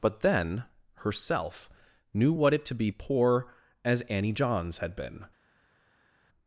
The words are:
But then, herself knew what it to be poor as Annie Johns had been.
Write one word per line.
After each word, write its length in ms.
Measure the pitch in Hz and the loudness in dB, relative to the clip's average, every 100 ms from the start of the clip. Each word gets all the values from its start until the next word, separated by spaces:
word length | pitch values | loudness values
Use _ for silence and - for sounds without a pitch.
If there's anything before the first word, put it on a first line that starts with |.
But 200 | 110 - | 0 0
then, 440 | 185 139 82 101 - _ _ | 0 0 -2 -4 -8 _ _
herself 720 | - 107 - - 156 80 - - - _ _ _ | -6 -2 0 0 -2 -4 -10 -20 -20 _ _ _
knew 200 | 101 131 | 2 2
what 220 | 165 143 | 4 4
it 120 | 147 - | 2 -2
to 80 | |
be 160 | 117 110 | -2 -2
poor 640 | - - 135 123 123 127 _ _ _ | -2 -2 2 4 4 0 _ _ _
as 200 | 120 120 | -2 -2
Annie 300 | - 101 104 | -2 -2 -2
Johns 460 | 107 127 107 85 82 | 0 0 0 -4 -6
had 180 | 85 87 | -8 -8
been. 300 | 65 - 98 _ _ _ _ _ _ _ _ _ _ _ | -10 -12 -18 _ _ _ _ _ _ _ _ _ _ _